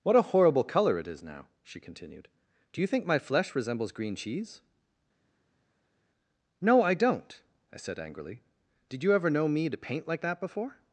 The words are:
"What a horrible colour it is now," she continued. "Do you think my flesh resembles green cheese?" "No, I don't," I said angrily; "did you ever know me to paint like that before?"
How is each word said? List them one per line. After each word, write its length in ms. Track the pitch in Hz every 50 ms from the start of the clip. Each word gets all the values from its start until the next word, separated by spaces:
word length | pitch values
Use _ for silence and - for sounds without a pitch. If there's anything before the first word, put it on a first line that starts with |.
| _
"What 120 | 185 220
a 80 | 247 180
horrible 400 | - - 190 185 165 139 135 120
colour 340 | - - 175 214 175 98
it 100 | 85 80
is 140 | 85 82 69
now," 240 | - 80 73 69 65 _ _ _ _
she 160 | - - -
continued. 480 | - - 80 - 87 76 76 76 - - _ _ _ _ _ _ _ _ -
"Do 80 | -
you 60 | 185
think 180 | 190 - 262 196
my 140 | 175 160 135
flesh 360 | - - 131 156 190 - -
resembles 380 | 139 113 117 120 113 113 98
green 240 | - - 110 107 98
cheese?" 460 | - - 107 120 185 220 - - - _ _ _ _ _ _ _ _ _ _ _ _ _ _ _ _ _ _ _ _ _ _ _ _ _ _ _ _ _ _ _ _ _ _ _ _ _ _ _ _
"No, 220 | 175 214 247 254 202
I 100 | 175 185
don't," 480 | 165 226 254 180 92 - _ - - _ _ _ _ _ _ -
I 40 |
said 220 | - - - 90 -
angrily; 440 | 80 78 73 78 73 80 107 123 _ _ _ _ _ _ _ _ _
"did 160 | _ 131 131 143
you 100 | 196 202
ever 180 | 196 175 170
know 180 | 143 151 156 151
me 180 | 147 151 160 156
to 80 | - -
paint 280 | - - 123 156 -
like 140 | - 165 156
that 220 | - 170 175 -
before?" 380 | 196 185 - 214 226 277 - _ _ _